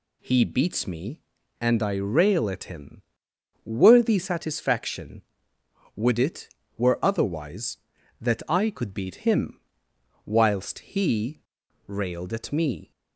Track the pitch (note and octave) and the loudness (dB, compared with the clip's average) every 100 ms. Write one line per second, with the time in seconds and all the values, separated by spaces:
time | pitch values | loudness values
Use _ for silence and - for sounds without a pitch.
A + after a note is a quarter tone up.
0 | _ _ - B2+ G2 A#2+ C#3 - - E2 | _ _ 0 2 2 2 -2 -2 -8 -6
1 | F#2+ D#3 _ _ _ _ A#2 A2+ G#2 G2 | -8 -10 _ _ _ _ 0 0 0 -2
2 | G2 B2 G3 F#3 G#2 F#2 - E2 C#2+ G2+ | 0 2 2 2 0 -4 -8 -12 -12 -20
3 | _ _ _ _ _ _ - A2+ G3 A#3+ | _ _ _ _ _ _ -8 6 8 8
4 | A#3 G3+ - F3+ D#3+ - - A#2 - - | 6 0 0 -4 -4 -4 -2 -2 -2 -10
5 | D#2 F2 _ _ _ _ _ _ _ - | -10 -14 _ _ _ _ _ _ _ 0
6 | A#2+ A#2 D3 - - _ _ - B2 - | 0 2 0 -2 -20 _ _ 0 2 2
7 | E3 G3 A2 E2 D2 E2 - - _ _ | 0 0 -2 -2 -8 -10 -10 -12 _ _
8 | _ _ A#2 - - E3 A3 G#3+ G#2+ F#2 | _ _ -2 -2 0 0 0 -2 -6 -4
9 | F#2+ - A3+ F3+ E2 - _ _ _ _ | -6 -2 0 0 0 -10 _ _ _ _
10 | _ _ - A2 A2 G2+ - - - G3 | _ _ 0 2 4 2 -6 -14 -6 -2
11 | F#3 A2 A2+ D#3 _ _ _ _ - G2+ | 0 0 -2 -8 _ _ _ _ -8 -6
12 | F#2+ F2 F#2 A2+ - D3 D#3+ E2+ F2 _ | -4 -4 -6 -6 -4 0 0 -2 -10 _
13 | _ | _